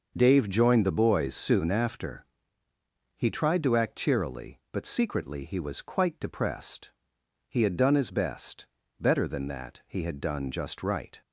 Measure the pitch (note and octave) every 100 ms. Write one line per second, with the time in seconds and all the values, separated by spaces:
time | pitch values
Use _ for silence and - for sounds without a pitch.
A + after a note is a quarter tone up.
0 | _ - B2 C#3 G#2 F#2+ A#2+ A#2+ F#2 E2
1 | A2+ F#2 C#2 - - A2 E2 G#2 A#2 -
2 | D#2 A#1+ _ _ _ _ _ _ _ _
3 | _ _ A#2 - D#3 F3 C#3+ A#2 A2+ -
4 | - B2 D2+ B1 A1+ - _ G#2 - -
5 | A3+ G#2 C2+ C#2+ C#2+ F#2+ D2 C#2 - -
6 | F#3 - F2+ - G#2+ A1 - - - _
7 | _ _ _ _ _ B2+ G#2 F2+ C3 C#3+
8 | B2 F#2+ E2 A#1+ - - - _ _ _
9 | A2 D#3 E2 C#2+ C#2 C2+ B1+ - _ F#2+
10 | E2+ D2 D#2+ D2 C2+ E2 D2 - F#2+ F#2+
11 | - - _